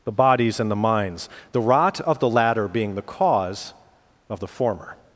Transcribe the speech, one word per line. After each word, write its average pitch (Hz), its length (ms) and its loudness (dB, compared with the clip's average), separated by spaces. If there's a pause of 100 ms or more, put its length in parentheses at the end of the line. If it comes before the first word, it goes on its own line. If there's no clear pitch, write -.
The 123 80 -4
bodies 120 480 4
and 110 120 0
the 101 40 0
minds; 104 540 -2 (220)
the 123 100 0
rot 143 400 2
of 156 180 -2
the 131 100 2
latter 113 380 2
being 104 280 -4
the 101 80 -6
cause 98 720 -2 (560)
of 107 100 -8
the 95 80 -8
former. 110 500 -4 (180)